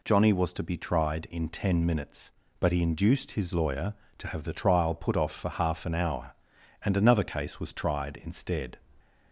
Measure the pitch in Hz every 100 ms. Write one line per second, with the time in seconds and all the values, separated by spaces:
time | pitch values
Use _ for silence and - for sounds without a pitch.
0 | - 104 107 92 90 - 82 85 - 85
1 | 78 80 - 85 82 - 98 85 85 78
2 | 71 - - _ _ _ 90 87 85 80
3 | 104 139 - - 87 85 78 67 90 -
4 | _ - - 78 78 - 104 90 82 85
5 | - 92 78 - 90 - 82 80 85 82
6 | 87 65 62 - _ _ - _ 104 98
7 | 110 113 90 76 71 - 80 - 85 73
8 | 71 71 - - - 82 64 - _ -
9 | _ _ _